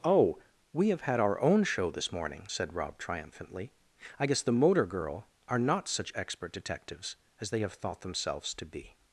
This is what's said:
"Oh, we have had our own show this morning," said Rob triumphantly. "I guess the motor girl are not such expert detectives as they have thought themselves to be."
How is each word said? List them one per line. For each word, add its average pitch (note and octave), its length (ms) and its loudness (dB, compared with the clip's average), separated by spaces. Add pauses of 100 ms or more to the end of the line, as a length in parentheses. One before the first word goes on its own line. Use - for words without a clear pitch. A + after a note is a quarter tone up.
"Oh, D#3 360 6 (340)
we F#3 160 4
have F3+ 120 0
had B2 180 0
our G2+ 220 4
own G3 220 6
show F#2 280 0
this - 200 -4
morning," D#2 360 -6
said E2 280 -6
Rob D2+ 220 -4
triumphantly. F2+ 760 -8 (480)
"I C#3+ 80 0
guess C#3 140 2
the C3 100 2
motor C#3+ 340 6
girl D#2+ 420 -4 (200)
are A#2+ 120 0
not D3+ 300 0
such - 260 -4
expert F2+ 380 -6
detectives - 640 -8 (260)
as G#2+ 80 -6
they A2+ 120 -2
have G2 120 -2
thought - 280 -8
themselves D#2 540 -4
to - 100 -10
be." D#2 300 -14 (180)